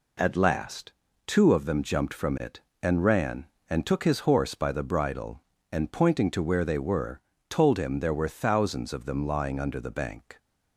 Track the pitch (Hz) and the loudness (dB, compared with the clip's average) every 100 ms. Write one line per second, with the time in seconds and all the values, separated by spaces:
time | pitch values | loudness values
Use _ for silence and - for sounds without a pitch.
0 | _ - 90 85 92 - - - - _ | _ -2 0 4 2 2 -6 -14 -16 _
1 | _ _ - - 196 87 71 76 69 76 | _ _ 0 6 6 6 2 -2 0 0
2 | 71 - 76 69 60 - _ _ 90 87 | -2 -2 -2 -2 -6 -14 _ _ 0 2
3 | 90 98 69 62 - _ _ 82 - 190 | 4 2 0 -6 -14 _ _ -4 0 0
4 | 170 139 - 131 67 - 71 71 67 82 | 2 0 2 2 2 -2 -2 -2 -2 -2
5 | 73 62 55 62 _ _ _ 82 78 - | -2 -4 -10 -12 _ _ _ -4 -4 2
6 | 170 156 98 - 80 90 80 76 71 92 | 2 4 0 0 0 0 0 -2 -2 -2
7 | 62 64 _ _ _ - 151 98 67 69 | -4 -10 _ _ _ 2 2 2 -2 -2
8 | 80 76 78 - 117 107 101 67 60 69 | -2 -2 -4 -2 0 0 0 -4 -6 -8
9 | 62 69 73 73 69 67 69 65 62 73 | -4 -4 -2 -2 -2 -4 -4 -6 -8 -6
10 | 62 55 _ - _ _ _ | -6 -8 _ -20 _ _ _